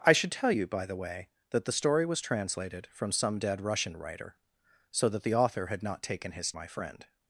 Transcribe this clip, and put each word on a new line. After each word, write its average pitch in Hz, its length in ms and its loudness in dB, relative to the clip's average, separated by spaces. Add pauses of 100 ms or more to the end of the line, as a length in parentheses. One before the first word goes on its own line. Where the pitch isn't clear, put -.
I 160 100 10
should 180 180 4
tell 254 200 2
you, 107 160 2
by 95 200 -4
the 95 100 -6
way, 90 320 -8 (220)
that 117 160 0
the 127 60 0
story 151 340 4
was 170 160 -2
translated 92 680 -4
from 101 200 -4
some 107 260 0
dead 98 220 0
Russian 98 380 -2
writer, 80 400 -12 (540)
so - 180 2
that 104 140 -2
the 110 100 2
author 113 340 4
had 98 160 -4
not 101 180 -4
taken 92 300 -6
his 87 200 -4
my 85 160 -10
friend. - 380 -10 (240)